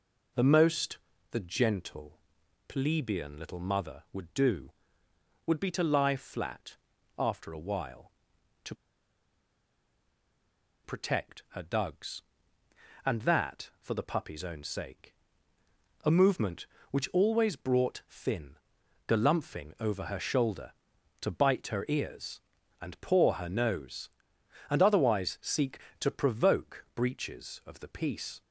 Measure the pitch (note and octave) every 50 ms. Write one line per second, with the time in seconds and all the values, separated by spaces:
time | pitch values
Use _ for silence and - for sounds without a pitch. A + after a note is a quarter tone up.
0 | _ _ _ _ _ _ _ - B2 C3+ D3 D#3 D#3+ E3 D#3+ - - - - -
1 | _ _ _ _ _ _ - A#2+ F#2 E2+ - - B2 A2+ G#2+ F#2 - - - D2+
2 | D2 D2 - _ _ _ _ _ _ _ _ _ _ - - C#3 C3+ D3+ D#3+ D#3+
3 | B2+ G#2+ G2+ F2 D2 D2 D2 D2+ D#2+ - - F2 F2 F#2+ G2+ G2 E2+ D#2 C2+ C#2+
4 | - _ - F#2+ F2 E2 _ - C#3 C3 G2 D#2 C2 C2+ _ _ _ _ _ _
5 | _ _ _ _ _ _ _ _ _ - E3 D3 G3+ F#3 - - F3 D#3 D3 C#3+
6 | C#3 C#3 C#3 B2+ - - - B2 F2 C2+ - - _ - - _ _ _ _ _
7 | _ _ _ - C3 A#2+ A2 - - E2 D#2+ D#2+ E2 F#2+ G#2 F#2 D#2 C2 B1 A#1+
8 | - - _ _ _ _ _ _ _ _ _ _ _ - - _ _ _ _ _
9 | _ _ _ _ _ _ _ _ _ _ _ _ _ _ _ _ _ _ _ _
10 | _ _ _ _ _ _ _ _ _ _ _ _ _ _ _ _ _ - - -
11 | - - C#3 F#2+ - _ - - _ _ - G2+ E2+ E2 - A2 G2 E2 D2+ _
12 | - - - - _ _ _ _ _ _ _ _ _ _ _ _ - - - -
13 | - C3+ A#2+ A2 A2 D#3+ E3+ B2+ E2 C2+ - - - - _ _ _ - A#2 -
14 | - - - A2 - - D#2 D#2 F2+ F2 E2 D2+ D2 - - G2+ E2 C2+ C2 _
15 | - - _ _ _ _ _ _ _ _ _ _ _ _ _ _ _ _ _ _
16 | - D3+ D#3+ F3 F#3 G3+ F#3 - G#2+ F#2+ E2+ - - _ _ - - _ - C#3
17 | C3+ - - F3+ G3 A3 A3 A3+ A3+ A3 D#3 - _ C3 B2+ B2+ B2+ B2 - -
18 | _ _ - - - C3+ G#2+ F2 D2+ C#2 C#2+ _ _ _ _ _ _ _ _ _
19 | _ - A#2 G#2+ A2 C#3 E3+ E3 - - - F2 D2 D2+ - _ A2+ G#2+ G#2 F#2+
20 | F#2 G2 G2+ F#2 - - - C3 A#2+ A2+ G2 - B1 - _ _ _ _ _ _
21 | _ _ _ _ - G#2+ E2+ _ C#3 C#3 C3+ - - - - G2+ - - D3 D#3
22 | G#2 C#2+ - - - - - - _ _ _ _ _ _ _ _ - F2+ F2 _
23 | - - F#3 F#3 E3 A#2+ F2+ F2+ F2+ E2+ F#2 A2+ A#2+ A#2 G2 D#2+ C2+ C2 - -
24 | - - _ _ _ _ _ _ _ _ - - - - D3 D3+ F#3 G#3+ G#3 F3+
25 | C#3+ B2 A2 G2 F#2+ - - - - - - - C#3+ C3+ - - - - _ _
26 | - C#3 - - - C3+ A2 A2 D3+ F#3+ D3 D#2+ - _ - - - _ _ -
27 | B2 B2+ C3 - - - C2+ B1 - - - - _ - D#2+ - - - - -
28 | E3 D3 A2+ - - - - - _ _